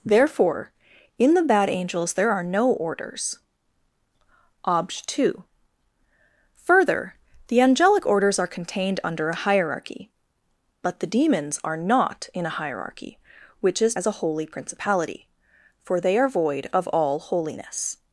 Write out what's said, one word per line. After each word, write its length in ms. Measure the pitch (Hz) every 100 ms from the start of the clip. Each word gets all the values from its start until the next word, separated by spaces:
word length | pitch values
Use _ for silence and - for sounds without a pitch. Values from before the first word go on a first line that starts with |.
Therefore 680 | 220 208 294 - 180 - - _ _ _ _ -
in 180 | 247
the 80 | 349
bad 260 | 320 208 196
angels 440 | 185 180 175 170
there 180 | - 220
are 120 | 196
no 280 | 175 190 254
orders. 680 | - 165 - - - - - _ _ _ _ _ _ _ _ _ _ _ _
Obj. 400 | - 170 180 -
Two: 380 | - - 240 - - _ _ _ _ _ _ _ _ _ _
Further, 640 | _ - 370 330 160 185 _ _ - -
the 120 | 233
angelic 460 | 262 254 359 415 -
orders 320 | 202 202 196
are 80 | 180
contained 520 | - 175 202 190 190
under 260 | 175 160 156
a 60 |
hierarchy. 760 | 165 202 202 160 135 - - - _ _ _ _ _ _ _
But 180 | 180 -
the 80 | 170
demons 520 | 220 320 185 147 -
are 140 | 165 160
not 520 | 175 254 185 - -
in 140 | 180 170
a 100 | -
hierarchy, 600 | 151 110 - - - _ _ - - _
which 240 | 190 185
is 100 | 226
as 100 | 226
a 160 | 202 208
holy 240 | 165 156
principality; 840 | 160 - - - 202 190 160 - _ _ _ _ _ _
for 180 | - 180
they 200 | 185 202
are 100 | 269
void 400 | 190 156 139 -
of 160 | 185 180
all 300 | 165 147 143
holiness. 760 | - 180 156 - - - - - _